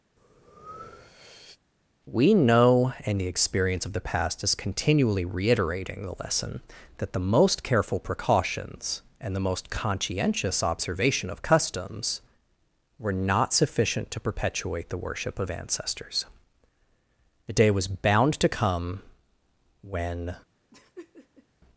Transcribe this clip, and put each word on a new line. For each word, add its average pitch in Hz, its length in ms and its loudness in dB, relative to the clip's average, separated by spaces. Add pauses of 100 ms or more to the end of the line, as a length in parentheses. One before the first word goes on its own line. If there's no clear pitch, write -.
(2000)
We 147 280 4
know, 123 600 6 (120)
and 101 140 0
the 92 80 -2
experience 92 580 0
of 92 80 -8
the 92 80 -2
past - 420 -4
is - 120 0
continually 107 680 2
reiterating 95 800 0
the 90 180 -8
lesson, - 400 -4 (360)
that - 160 -6
the 95 60 0
most 113 440 4
careful 101 360 0
precautions - 1000 -2 (200)
and 95 120 -6
the 95 100 -2
most 92 260 -2
conscientious - 920 -2
observation 92 680 0
of - 120 -10
customs - 800 0 (760)
were 107 140 -2
not 98 420 2
sufficient - 580 0
to - 100 -8
perpetuate 90 680 -4
the 92 100 -6
worship - 400 -6
of 92 120 -4
ancestors. - 760 -6 (1200)
The 113 60 -10
day 110 180 6
was 98 180 0
bound 107 520 2
to 170 80 4
come 90 540 -2 (800)
when 87 540 -6 (1400)